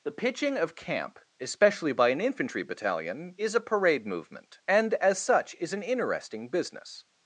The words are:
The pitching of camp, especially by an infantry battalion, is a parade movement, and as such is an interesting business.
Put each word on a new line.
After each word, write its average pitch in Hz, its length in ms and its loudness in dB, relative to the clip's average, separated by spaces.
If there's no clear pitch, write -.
The 147 80 -6
pitching 262 460 -2
of 165 160 -2
camp, - 460 -6
especially 170 540 4
by 120 160 6
an 135 120 2
infantry 139 420 -2
battalion, 98 760 -4
is 208 160 -4
a 226 80 2
parade 175 460 2
movement, - 600 -8
and 214 280 4
as 190 240 2
such - 400 2
is 165 140 -4
an 202 100 -6
interesting 123 680 -4
business. - 560 -6